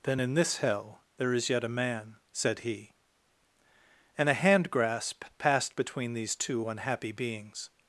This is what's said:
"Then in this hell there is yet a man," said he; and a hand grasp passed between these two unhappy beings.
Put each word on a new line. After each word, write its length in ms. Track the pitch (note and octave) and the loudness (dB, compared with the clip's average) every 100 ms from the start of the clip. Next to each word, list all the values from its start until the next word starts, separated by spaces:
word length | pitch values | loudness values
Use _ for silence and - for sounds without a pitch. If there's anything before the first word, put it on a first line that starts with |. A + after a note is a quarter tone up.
"Then 180 | - C3 | 0 0
in 140 | B2+ | 2
this 240 | D3 E3+ - | 2 2 0
hell 440 | C3+ G2+ G#2+ - _ - | 0 0 -4 -18 _ -4
there 160 | B2+ | 0
is 160 | B2 A#2 | 2 2
yet 140 | A#2+ | 0
a 60 | A2+ | 0
man," 460 | A#2+ B2 A2+ G#2+ A2 _ | -2 -2 -4 -10 -20 _
said 280 | - B2+ A2 | -2 0 0
he; 340 | A#2 G#2 G#2+ _ _ _ _ _ _ _ _ _ _ _ _ - | -4 -6 -10 _ _ _ _ _ _ _ _ _ _ _ _ 0
and 120 | D3 | 2
a 40 | |
hand 360 | B2+ F3+ G3 D3 | 4 6 6 4
grasp 540 | C3 A2+ A2+ - - - _ | 2 2 0 -6 -10 -16 _
passed 380 | D3+ C#3 - - | 2 4 0 -4
between 380 | B2+ - A#2+ | -4 -4 -4
these 220 | A#2 A2 - | -4 -4 -4
two 320 | - A#2+ A2+ | -2 -2 -2
unhappy 440 | G#2+ C3 A#2+ A2 | -4 -4 -4 -4
beings. 580 | A2 B2 A2 G#2 - - _ | -4 -6 -6 -10 -14 -16 _